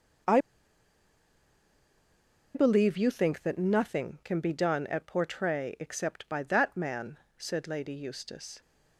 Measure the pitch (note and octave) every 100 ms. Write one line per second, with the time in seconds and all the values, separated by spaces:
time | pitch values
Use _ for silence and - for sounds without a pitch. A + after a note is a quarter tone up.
0 | _ _ - A#3 - _ _ _ _ _
1 | _ _ _ _ _ _ _ _ _ _
2 | _ _ _ _ _ - C4+ G#3 G#3 E3+
3 | A#3+ - E3+ D3+ E3 D#3+ F#3 G#3 A3+ D3+
4 | B2 D#3 - E3+ E3+ D3 F3 D3 C#3+ D#3
5 | - F3+ E3 - F3+ D3+ C3 - D#3 -
6 | E3 - - D3+ C3+ G3+ C#4 - D3+ A#2+
7 | A#2 D3+ _ _ - E3 D#3+ D#3 C#3 C#3
8 | C#3 C3 - - - - _ _ _